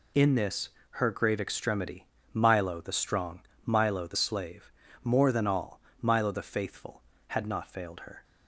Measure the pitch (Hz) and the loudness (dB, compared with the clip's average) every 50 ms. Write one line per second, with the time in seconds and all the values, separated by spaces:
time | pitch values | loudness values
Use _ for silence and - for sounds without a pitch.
0 | _ _ _ 147 143 143 135 120 104 98 - - - - _ _ _ _ - - | _ _ _ 4 6 6 6 4 2 0 -2 -6 -10 -12 _ _ _ _ -4 0
1 | 131 113 101 - 117 110 110 104 101 - - - - 117 107 101 92 82 - - | 0 0 2 2 2 2 2 0 -2 -6 -6 -4 -2 -2 -2 0 -2 -4 -8 -14
2 | - _ _ _ _ _ - 110 113 113 113 107 98 92 85 85 - - - - | -16 _ _ _ _ _ -2 4 6 6 6 6 4 0 -4 -6 -8 -6 -4 -4
3 | - - 107 98 90 87 85 90 - _ _ _ - 120 113 110 110 107 101 92 | -2 -2 -2 -2 -2 -4 -10 -14 -20 _ _ _ -4 0 2 2 2 2 0 -2
4 | 87 85 - - - - 107 98 92 82 90 95 - - _ _ _ - - - | -6 -6 -4 -4 -4 -2 -4 -6 -6 -8 -12 -16 -20 -20 _ _ _ -20 -20 -8
5 | - 120 120 131 139 139 117 117 107 104 98 90 80 - - _ _ - _ _ | -2 2 4 4 4 4 2 2 0 2 0 -2 -4 -6 -16 _ _ -20 _ _
6 | - 117 113 113 107 104 98 101 - - - 107 101 92 - - - - - - | 0 2 2 2 2 0 -2 -4 -10 -6 -6 -6 -6 -6 -10 -16 -18 -18 -18 -18
7 | _ - _ _ _ _ - 110 101 104 104 90 85 - - 95 90 85 87 - | _ -20 _ _ _ _ -4 -4 -4 -2 -6 -6 -8 -8 -10 -10 -10 -10 -12 -14
8 | - - - - _ _ _ _ _ | -14 -16 -16 -18 _ _ _ _ _